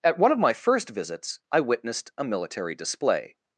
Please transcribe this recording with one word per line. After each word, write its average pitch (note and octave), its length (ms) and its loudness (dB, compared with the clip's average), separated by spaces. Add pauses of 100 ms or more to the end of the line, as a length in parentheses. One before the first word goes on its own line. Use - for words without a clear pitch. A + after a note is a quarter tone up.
At E3 140 2
one G3 140 6
of C#4 80 2
my C3+ 140 4
first A#3+ 360 2
visits, E2+ 500 -8 (120)
I D3+ 80 4
witnessed A#2 580 -2
a - 60 -6
military F2+ 540 -4
display. E2+ 580 -2 (220)